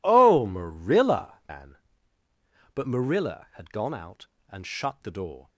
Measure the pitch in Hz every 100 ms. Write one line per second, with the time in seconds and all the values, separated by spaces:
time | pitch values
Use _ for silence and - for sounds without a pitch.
0 | 185 240 247 165 107 92 85 80 85 190
1 | 262 - - - - 71 69 _ _ _
2 | _ _ _ _ _ _ _ - 131 123
3 | 127 185 147 73 - - 85 104 123 131
4 | 85 - - _ _ 98 92 - 139 -
5 | 107 92 90 67 67